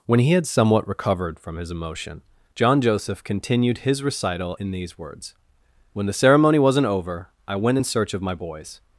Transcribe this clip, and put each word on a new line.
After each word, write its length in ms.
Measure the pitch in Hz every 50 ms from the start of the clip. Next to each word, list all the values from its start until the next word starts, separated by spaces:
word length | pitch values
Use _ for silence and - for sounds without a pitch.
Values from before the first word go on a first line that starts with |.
| _
When 140 | - 117 120
he 120 | 120 143
had 160 | 175 180 160
somewhat 400 | - - 131 113 110 107 107 -
recovered 520 | 98 98 - - 107 95 90 92 82 78 -
from 180 | - 85 82
his 140 | 80 87 82
emotion, 500 | 87 82 82 80 78 - - 76 76 73 _ _ _ _ _ _ _
John 260 | - 117 120 135 143
Joseph 420 | 120 117 107 98 - - 98 - _
continued 560 | - 104 95 - - 123 123 123 123 120 -
his 240 | - 131 139 139 139
recital 540 | 143 - - - 95 87 87 90 87 87 -
in 100 | 101 98
these 280 | 95 92 90 82 - -
words: 360 | 82 73 - - - - _ _ _ _ _ _ _ _ _ _ _ _
"When 140 | _ 104 101
the 60 | 98
ceremony 460 | 98 - - 131 139 151 156 151 156 151
wasn't 280 | 139 135 131 143 139
over 420 | 107 101 95 85 90 87 85 90 _ _ _ _ -
I 80 | 101
went 220 | 98 104 120 127
in 60 | 135 131
search 300 | - - 120 104 - -
of 80 | 95
my 140 | 95 95 90
boys. 460 | 78 90 82 78 78 78 - - - _ _ _